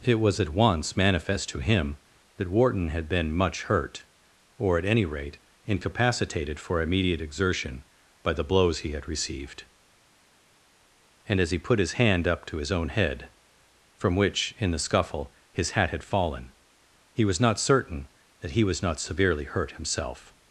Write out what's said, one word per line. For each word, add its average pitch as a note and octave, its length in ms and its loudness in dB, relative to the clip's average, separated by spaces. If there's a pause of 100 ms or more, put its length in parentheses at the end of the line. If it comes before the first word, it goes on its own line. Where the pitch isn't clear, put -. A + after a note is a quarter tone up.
It A#2 160 4
was G#2 200 2
at D#2+ 140 -2
once G2 440 2
manifest G2 540 2
to D#2 100 -8
him D#2+ 380 0 (400)
that F#2+ 120 -4
Wharton G#2 380 2
had D#2+ 220 -4
been E2 240 0
much F#2 300 0
hurt, - 420 -2 (520)
or F2+ 200 2
at E2+ 80 -2
any A2 180 2
rate D2 360 -6 (260)
incapacitated F#2 920 -2
for E2+ 240 -2
immediate F2+ 380 0
exertion, D#2+ 640 -4 (400)
by F2 80 0
the E2 120 -2
blows F2+ 360 4
he D2 120 -6
had D2 180 -8
received; C#2 540 -8 (1600)
and G2+ 120 2
as F2 120 2
he F2 80 -2
put A#2+ 180 2
his - 160 0
hand F#2+ 320 4
up E2+ 200 0
to - 120 -8
his D2+ 140 -4
own E2+ 160 0
head, D2 420 -2 (680)
from F2+ 180 2
which F#2+ 420 0
in F#2 140 0
the D#2 80 -2
scuffle - 520 -2 (200)
his - 200 -2
hat F#2+ 200 2
had D#2 100 -6
fallen, C#2 500 -2 (600)
he A2 140 2
was G2 140 0
not A#2 200 4
certain D#2 480 0 (320)
that E2 120 -8
he G#2+ 120 2
was F2+ 180 0
not E2 180 -2
severely E2 440 0
hurt D#2+ 280 -4
himself. - 640 -8 (160)